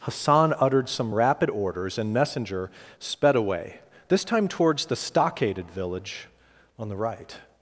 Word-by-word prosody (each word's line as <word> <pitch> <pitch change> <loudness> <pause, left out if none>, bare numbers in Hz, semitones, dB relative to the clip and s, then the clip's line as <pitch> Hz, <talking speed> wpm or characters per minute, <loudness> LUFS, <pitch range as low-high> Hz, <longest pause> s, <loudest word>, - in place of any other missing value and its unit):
Hassan 155 +1 +3
uttered 130 -1 +3
some 130 -5 -3
rapid 120 +7 +3
orders 95 0 -4
and 110 -1 -3
messenger 115 -10 -2 0.3
sped 145 -2 +2
away, 100 -5 -2 0.3
this 185 +1 +3
time 215 0 +1
towards 165 -5 +1
the - - -2
stockaded 95 -3 -1
village 90 +1 -8 0.5
on 110 -1 -9
the 100 - -8
right. 110 0 -6
115 Hz, 140 wpm, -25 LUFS, 95-145 Hz, 0.5 s, Hassan